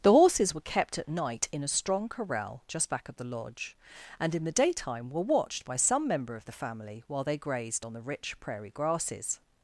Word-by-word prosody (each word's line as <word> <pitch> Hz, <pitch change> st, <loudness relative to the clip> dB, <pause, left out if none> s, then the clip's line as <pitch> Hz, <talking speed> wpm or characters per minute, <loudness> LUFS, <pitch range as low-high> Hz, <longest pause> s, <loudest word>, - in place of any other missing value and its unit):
The 200 Hz, -, +11 dB
horses 270 Hz, -, +9 dB
were 155 Hz, -, -7 dB
kept -, -, 0 dB
at -, -, -5 dB
night 150 Hz, -8 st, -1 dB
in 150 Hz, -3 st, -4 dB
a -, -, -5 dB
strong 190 Hz, +8 st, +2 dB
corral 120 Hz, -, -5 dB
just 160 Hz, -1 st, +1 dB
back -, -, -4 dB
of -, -, -14 dB
the -, -, -8 dB
lodge, 120 Hz, -2 st, -8 dB, 0.4 s
and 165 Hz, +1 st, 0 dB
in 165 Hz, -1 st, -1 dB
the 165 Hz, -, -1 dB
daytime 130 Hz, -, +1 dB
were 165 Hz, +4 st, -1 dB
watched 285 Hz, -, +2 dB
by 125 Hz, -, -7 dB
some 260 Hz, -, +5 dB
member 130 Hz, -, -1 dB
of 110 Hz, -, -14 dB
the -, -, -12 dB
family 110 Hz, -1 st, -9 dB
while 140 Hz, -2 st, -3 dB
they 150 Hz, +1 st, -1 dB
grazed 120 Hz, -7 st, -3 dB
on 115 Hz, -, -10 dB
the 115 Hz, -, -11 dB
rich 140 Hz, +5 st, -6 dB
prairie 105 Hz, -1 st, -8 dB
grasses. 160 Hz, +5 st, -1 dB
145 Hz, 220 wpm, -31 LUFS, 115-170 Hz, 0.4 s, The